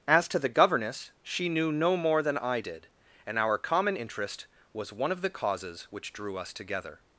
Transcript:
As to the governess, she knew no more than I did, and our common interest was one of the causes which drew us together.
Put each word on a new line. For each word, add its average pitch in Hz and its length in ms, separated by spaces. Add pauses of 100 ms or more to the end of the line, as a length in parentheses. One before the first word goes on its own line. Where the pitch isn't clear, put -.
As 165 220
to 175 100
the 135 100
governess, 135 640 (100)
she - 260
knew 160 240
no 165 240
more 160 280
than 147 140
I 123 240
did, 87 280 (380)
and 110 120
our 110 200
common 190 400
interest 107 520 (240)
was 107 220
one 127 180
of 180 100
the 185 80
causes 92 600
which - 240
drew 101 240
us 90 160
together. 90 480 (180)